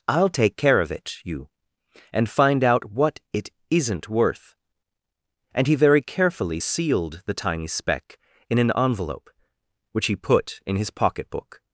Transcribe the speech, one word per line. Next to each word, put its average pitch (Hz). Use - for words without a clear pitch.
I'll 175
take 117
care 135
of 78
it -
you, 71
and 113
find 139
out 120
what 143
it 104
isn't 120
worth," 110
and 127
he 151
very 147
carefully 104
sealed 87
the 101
tiny 82
speck -
in 117
an 120
envelope 98
which 110
he 101
put -
in 98
his 104
pocketbook. -